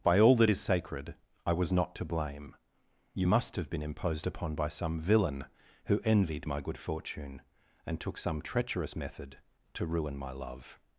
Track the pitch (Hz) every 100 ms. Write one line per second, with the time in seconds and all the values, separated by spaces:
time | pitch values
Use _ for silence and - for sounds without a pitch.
0 | 90 90 113 120 110 98 - 92 - 69
1 | 71 - _ _ - 87 85 90 87 -
2 | 80 82 73 71 71 - _ _ _ _
3 | _ - 90 110 - - 76 78 76 76
4 | 87 80 - - 82 76 78 - 85 82
5 | 82 110 85 69 69 _ _ _ - 101
6 | 110 110 85 76 73 73 71 76 - 78
7 | - - 71 67 _ _ _ _ - 80
8 | - - - 78 - 123 123 - 76 80
9 | 69 - 71 - _ _ _ - 82 82
10 | 76 69 67 67 65 64 65 - _